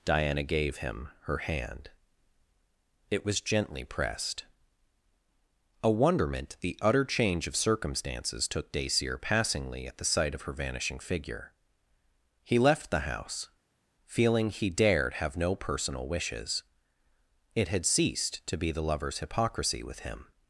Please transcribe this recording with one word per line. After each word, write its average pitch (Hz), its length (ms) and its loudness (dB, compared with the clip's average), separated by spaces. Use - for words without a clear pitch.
Diana 73 380 2
gave 76 340 0
him 58 320 -6
her 73 180 -2
hand. - 500 -6
It 101 160 0
was 104 160 0
gently 98 420 0
pressed. - 640 -4
A 113 60 6
wonderment 107 720 2
the 90 200 -2
utter 120 220 4
change 92 440 2
of 80 80 -6
circumstances 65 920 0
took - 240 -4
Dacier 67 460 0
passingly 65 680 -2
at 62 100 -12
the - 80 -10
sight 76 300 2
of - 80 -8
her 71 100 -6
vanishing 65 460 -4
figure. 69 540 -6
He 120 160 4
left 143 320 6
the 80 100 2
house, 64 480 -6
feeling 113 440 4
he 101 200 -2
dared 87 460 4
have 78 220 -2
no 87 180 2
personal 67 520 -4
wishes. 67 560 -4
It 107 140 2
had 90 160 0
ceased - 640 0
to 90 100 -4
be 82 140 0
the 78 120 -2
lover's 73 360 0
hypocrisy 78 640 -2
with 62 180 -12
him. 55 260 -10